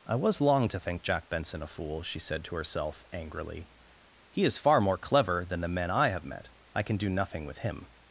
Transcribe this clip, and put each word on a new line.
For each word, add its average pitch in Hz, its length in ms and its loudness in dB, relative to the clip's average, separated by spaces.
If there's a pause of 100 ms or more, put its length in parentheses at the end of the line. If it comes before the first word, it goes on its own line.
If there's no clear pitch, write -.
"I 110 100 0
was 190 260 2
long 139 280 6
to 95 100 -4
think 87 240 -4
Jack 87 260 0
Benson 82 320 -4
a 76 60 -8
fool," 80 340 -6
she - 180 -6
said 78 260 -4
to - 100 -6
herself, 78 480 -4 (100)
angrily. 80 540 -8 (640)
"He - 140 0
is 156 140 4
far 143 240 6
more 95 160 4
clever 92 480 2
than 87 160 -2
the 85 60 -2
men 87 240 0
I 127 180 2
have 87 140 -4
met. 69 260 -12 (240)
I 104 100 0
can 107 140 0
do 101 120 2
nothing 92 360 -2
with 69 140 -10
him. - 280 -4 (220)